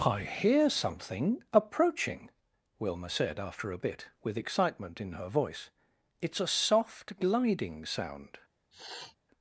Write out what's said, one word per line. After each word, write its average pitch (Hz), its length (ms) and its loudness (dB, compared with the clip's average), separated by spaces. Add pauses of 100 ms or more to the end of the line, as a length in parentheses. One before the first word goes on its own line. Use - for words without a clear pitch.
"I 104 200 2
hear 269 480 4
something - 720 -2 (100)
approaching," - 760 2 (480)
Wilma 90 280 -2
said 90 320 0
after 98 320 -6
a 90 60 -6
bit, - 300 -4 (160)
with 110 140 -2
excitement 110 640 0
in 95 120 -6
her 90 140 -8
voice. 101 440 0 (500)
"It's - 180 -6
a 190 60 0
soft, - 760 2
gliding 185 640 0
sound." 71 540 -8 (1000)